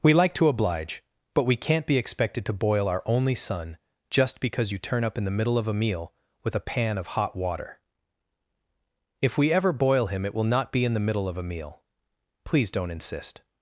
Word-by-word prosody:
We 155 Hz, -1 st, +9 dB
like 175 Hz, +2 st, +5 dB
to 160 Hz, -, +5 dB
oblige, 90 Hz, -, -1 dB, 0.3 s
but -, -, +4 dB
we 125 Hz, 0 st, +3 dB
can't 155 Hz, +5 st, 0 dB
be 145 Hz, -, +3 dB
expected 110 Hz, -4 st, -1 dB
to 110 Hz, -, -2 dB
boil 105 Hz, 0 st, +1 dB
our 90 Hz, 0 st, -1 dB
only 125 Hz, +3 st, +2 dB
son 85 Hz, -7 st, -1 dB, 0.3 s
just 130 Hz, -1 st, +3 dB
because 120 Hz, -4 st, -1 dB
you 100 Hz, -, -3 dB
turn 120 Hz, +6 st, -2 dB
up 110 Hz, -1 st, -3 dB
in 105 Hz, -, -2 dB
the 95 Hz, -, -2 dB
middle 110 Hz, +4 st, +1 dB
of 115 Hz, -2 st, -1 dB
a 110 Hz, -, 0 dB
meal 105 Hz, -6 st, -2 dB, 0.3 s
with -, -, -3 dB
a -, -, 0 dB
pan 110 Hz, -4 st, -1 dB
of 90 Hz, -3 st, -6 dB
hot -, -, -2 dB
water. 90 Hz, -3 st, -5 dB, 1.4 s
If 135 Hz, -4 st, +1 dB
we 150 Hz, +2 st, +4 dB
ever 185 Hz, +1 st, +4 dB
boil 135 Hz, -3 st, +3 dB
him 95 Hz, -1 st, -4 dB
it 100 Hz, -, -4 dB
will 110 Hz, 0 st, -1 dB
not 120 Hz, +2 st, +1 dB
be 125 Hz, -1 st, +2 dB
in 120 Hz, -1 st, +1 dB
the 110 Hz, -, 0 dB
middle 105 Hz, -2 st, -1 dB
of 90 Hz, -1 st, -6 dB
a -, -, -4 dB
meal. 85 Hz, -4 st, -9 dB, 0.6 s
Please 130 Hz, -, +2 dB
don't 90 Hz, -3 st, -3 dB
insist." 80 Hz, -, -2 dB
110 Hz, 215 wpm, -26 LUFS, 95-130 Hz, 1.4 s, We